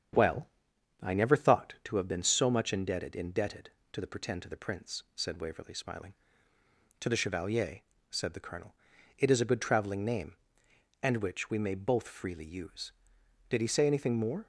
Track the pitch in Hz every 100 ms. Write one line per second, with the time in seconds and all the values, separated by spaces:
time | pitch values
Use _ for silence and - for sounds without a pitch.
0 | _ 107 98 78 - _ _ _ _ _
1 | 92 92 113 147 - 117 - - - 104
2 | 92 90 - - 127 120 - 98 95 90
3 | 76 - 87 92 104 - - _ _ -
4 | 92 - - 90 - - - 92 - -
5 | - - - 82 82 - 82 - - 85
6 | 95 - _ _ _ _ _ _ _ _
7 | 123 117 101 90 95 113 87 - _ _
8 | _ - 90 98 - 87 - _ _ -
9 | - _ 135 127 117 120 - 113 101 98
10 | 104 117 78 - _ _ _ _ _ _
11 | 135 120 98 - - 110 104 95 101 120
12 | - - 95 87 78 90 82 - - _
13 | _ _ _ _ _ 120 113 - 147 143
14 | 131 117 110 175